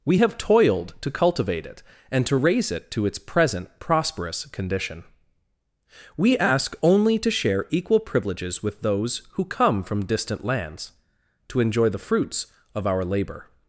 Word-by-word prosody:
We 170 +6 +4
have 225 +2 +3
toiled 220 +2 +4
to 140 - -3
cultivate 170 - 0
it, - - -17 0.3
and 130 -2 +1
to 140 - +2
raise 170 - +3
it - - -7
to 110 -3 -1
its 100 - -2
present 115 - 0
prosperous 155 - -1
condition; 95 -4 -5 1.1
we 240 +9 +4
ask 130 - +2
only 205 +7 +5
to 225 +1 +1
share 100 - 0
equal 180 +7 +2
privileges 95 - -3
with 105 0 -5
those 110 +3 -2
who 190 - -3
come 100 - +2
from 100 +1 -4
distant 110 +2 -3
lands - - -4 0.6
to 130 - -3
enjoy 115 -1 +3
the - - -5
fruits - - -2 0.3
of - - -5
our 95 -2 0
labor. 100 0 -4
120 Hz, 160 wpm, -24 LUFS, -, 1.1 s, only